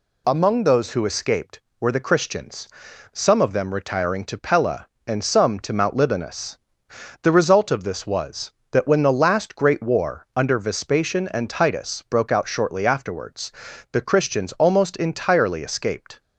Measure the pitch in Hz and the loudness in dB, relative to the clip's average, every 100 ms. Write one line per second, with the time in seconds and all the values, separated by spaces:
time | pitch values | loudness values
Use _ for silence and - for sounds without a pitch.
0 | _ _ 131 147 185 240 180 123 113 123 | _ _ -2 2 2 2 4 2 2 -2
1 | 104 - - 101 - - _ _ 120 127 | -2 -2 -2 -2 -4 -18 _ _ -2 -2
2 | - 165 - - 65 - - - - - | 0 0 0 -10 -10 -16 -18 -20 -20 -20
3 | - - - 220 131 98 95 98 - 98 | -18 -2 2 4 2 0 -2 -6 -4 -2
4 | 90 95 95 107 - 170 110 71 - _ | -2 -2 -6 -12 0 2 2 -4 -12 _
5 | - 107 - 220 156 101 - 107 101 127 | -6 -6 2 2 2 0 -4 0 0 2
6 | 143 98 71 - - - _ _ _ - | 0 0 -6 -12 -14 -16 _ _ _ -20
7 | - - 165 170 165 196 214 117 95 95 | -20 -2 4 4 6 4 4 -2 -2 -6
8 | - 95 71 - - _ _ 131 139 151 | -4 -4 -4 -10 -14 _ _ 0 2 4
9 | 143 131 160 208 - - 143 147 113 117 | 4 4 2 2 -4 0 2 2 0 0
10 | 80 64 _ - 131 123 104 98 - 147 | 0 -8 _ -2 0 0 -2 -6 -2 -2
11 | 160 185 185 120 117 - 165 82 - - | 0 -4 -4 -6 -6 0 0 0 -8 -12
12 | _ 117 110 107 - - 110 95 107 135 | _ 0 2 0 -2 -4 -4 0 0 -2
13 | - 85 58 - - - - - _ 123 | -4 -12 -12 -14 -14 -14 -20 -20 _ -4
14 | - - - 107 92 - 165 190 185 - | 2 2 2 -4 -6 2 4 4 0 -2
15 | 165 160 - 180 104 82 71 - 117 76 | -6 -2 0 2 2 -2 -8 -4 -4 -4
16 | _ - _ | _ -20 _